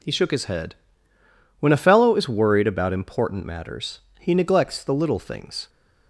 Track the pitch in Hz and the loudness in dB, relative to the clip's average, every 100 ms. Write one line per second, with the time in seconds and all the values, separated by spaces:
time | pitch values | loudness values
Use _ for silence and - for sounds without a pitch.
0 | - - 175 135 - 87 80 - _ _ | -6 -2 -2 -2 -4 -6 -6 -14 _ _
1 | _ _ _ _ _ _ 147 147 185 214 | _ _ _ _ _ _ 0 4 6 6
2 | 240 208 - 104 107 104 104 95 92 92 | 6 2 -2 0 4 4 2 0 -2 -2
3 | 95 - 110 95 82 85 - 117 - - | -4 -4 -4 -4 -8 -10 -10 -10 -12 -14
4 | _ _ - 180 180 190 139 - - 139 | _ _ -2 0 2 2 0 -6 -4 -2
5 | 160 98 - 52 - - - _ _ _ | -2 -4 -6 -14 -12 -16 -16 _ _ _